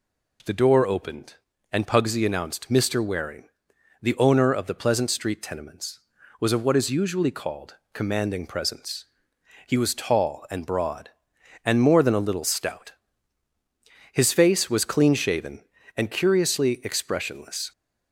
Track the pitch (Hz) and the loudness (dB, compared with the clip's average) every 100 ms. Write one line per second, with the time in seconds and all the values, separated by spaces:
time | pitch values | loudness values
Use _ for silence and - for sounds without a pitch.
0 | _ _ _ _ - 101 131 135 107 95 | _ _ _ _ -8 2 4 6 4 0
1 | - 76 - - _ _ _ 104 104 117 | -4 -12 -16 -20 _ _ _ -4 2 2
2 | 110 117 107 95 82 - - 127 - 127 | 2 0 0 0 -4 -8 0 2 2 -2
3 | 104 90 76 76 _ _ _ _ _ _ | -2 -4 -6 -10 _ _ _ _ _ _
4 | 113 - 131 135 131 117 95 - 120 117 | -4 4 4 6 4 0 -4 -2 0 0
5 | 123 - 110 107 - 78 73 90 - - | -2 -4 -4 -6 -10 -14 -14 -14 -14 -14
6 | _ _ - _ 113 117 123 135 113 139 | _ _ -20 _ -2 0 2 2 2 -2
7 | 196 180 160 - - 73 - - _ - | -2 0 -2 -2 -10 -10 -14 -20 _ -8
8 | 104 104 104 95 82 - 78 - - - | -4 -2 -2 -4 -6 -6 -6 -8 -14 -14
9 | - _ _ _ _ - _ 123 117 - | -16 _ _ _ _ -20 _ 0 0 -4
10 | - 117 85 73 - 95 82 92 80 78 | 0 0 0 -6 -10 -10 -4 -4 -4 -6
11 | - _ _ _ _ - 117 117 127 165 | -16 _ _ _ _ -8 0 4 6 6
12 | 131 107 104 90 78 - 78 - - _ | 4 2 -2 -4 -4 -4 -6 -8 -20 _
13 | _ _ _ _ _ _ _ _ _ _ | _ _ _ _ _ _ _ _ _ _
14 | _ - 127 - 170 190 - 113 - - | _ 0 2 4 4 4 0 -2 0 4
15 | 147 139 - 85 71 71 _ _ - - | 4 4 0 -2 -6 -14 _ _ -10 -6
16 | 113 - 185 190 170 - 135 123 - - | -4 0 2 2 0 0 0 -2 -6 -8
17 | - 90 - 69 73 - - _ _ _ | -4 -6 -6 -12 -12 -10 -10 _ _ _
18 | _ | _